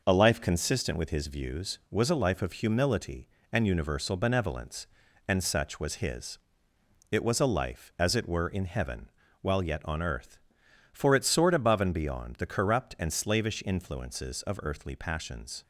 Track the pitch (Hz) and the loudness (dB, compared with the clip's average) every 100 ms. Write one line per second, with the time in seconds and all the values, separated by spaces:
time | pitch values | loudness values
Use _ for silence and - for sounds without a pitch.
0 | - 92 110 117 - 87 - 127 - 80 | 6 8 8 6 2 0 2 0 0 -2
1 | 80 78 73 73 64 73 95 - _ 95 | -2 -2 -4 -6 -6 -6 -8 -10 _ 0
2 | 127 165 92 95 92 - 110 113 139 98 | 2 4 2 2 -4 -2 0 2 2 0
3 | - 64 - _ _ 113 107 87 78 71 | -4 -12 -14 _ _ 0 2 2 0 -4
4 | - 92 117 123 92 62 57 - - _ | -2 -2 0 0 0 -6 -10 -14 -16 _
5 | _ _ - 95 - 78 71 - 73 - | _ _ -2 0 2 -2 -4 -6 -8 -4
6 | 76 60 - - _ _ _ _ _ _ | -6 -6 -12 -16 _ _ _ _ _ _
7 | _ 107 113 117 139 87 64 64 - - | _ -2 0 0 2 2 -2 -8 -16 0
8 | 87 107 - 85 85 101 92 113 71 58 | 2 2 0 -2 0 -2 -4 -2 -4 -6
9 | - _ _ _ 98 98 85 76 - 78 | -12 _ _ _ -2 0 0 -4 -4 -4
10 | 85 65 - - _ _ _ - _ - | -2 -4 -8 -20 _ _ _ -20 _ 0
11 | 143 135 - - 175 170 113 107 95 87 | 4 4 4 4 4 4 4 4 2 0
12 | 73 64 60 58 87 - 98 120 - - | -2 -4 -8 -8 -4 0 2 0 -2 -4
13 | 80 - 104 110 107 - - 92 - 67 | -2 -2 0 0 0 -4 -2 -2 -2 -8
14 | 62 - 65 64 - 98 76 71 71 67 | -8 -8 -8 -6 -6 -6 -6 -6 -8 -8
15 | - 80 - 58 55 - | -6 -6 -6 -12 -12 -14